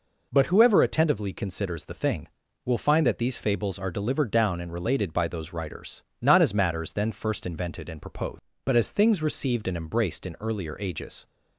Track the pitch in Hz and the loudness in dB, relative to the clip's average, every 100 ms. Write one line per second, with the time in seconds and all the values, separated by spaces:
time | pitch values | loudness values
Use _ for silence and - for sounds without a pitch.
0 | _ _ _ 131 131 190 233 196 123 - | _ _ _ 2 4 6 6 6 4 2
1 | 160 107 101 90 101 - 90 80 - - | 2 0 -2 -4 -4 -2 -2 -4 -8 -2
2 | 147 87 73 _ _ _ - 120 - 156 | -2 -2 -6 _ _ _ -2 0 2 4
3 | 143 - 120 - 110 95 101 92 92 92 | 2 2 -2 0 0 0 -2 -2 -4 -2
4 | 104 135 120 117 107 87 87 85 92 135 | -2 0 2 2 2 0 -4 -4 0 0
5 | 95 87 85 82 80 82 78 - - - | 0 0 0 -2 -6 -6 -6 -8 -10 -10
6 | _ _ 123 175 147 101 90 82 80 - | _ _ 2 4 4 2 0 0 -4 -2
7 | 107 - 110 107 90 82 87 80 80 80 | -4 -2 -4 -4 -6 -4 -4 -6 -10 -10
8 | 85 - 90 - _ _ - 120 113 - | -10 -6 -6 -6 _ _ 0 2 2 2
9 | 220 185 151 - 135 120 95 87 80 113 | 2 4 0 0 0 0 0 -2 -2 0
10 | 95 - 90 80 110 107 80 - 98 82 | 0 -2 -6 -6 -4 -4 -4 -4 -4 -6
11 | - - - _ _ | -6 -8 -10 _ _